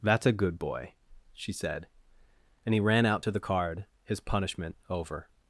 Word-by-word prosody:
"That's 110 +3 +5
a 130 - +9
good 95 -6 +1
boy," - - -5 0.4
she - - -6
said, - - -4 0.8
and 110 - +2
he 110 - +6
ran 110 +3 +6
out 105 -1 +3
to 110 - +1
the 105 -1 -1
card, 90 -1 -1 0.2
his 105 -2 -3
punishment 95 -5 -2
over. 85 -3 -5
100 Hz, 175 wpm, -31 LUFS, 90-110 Hz, 0.8 s, a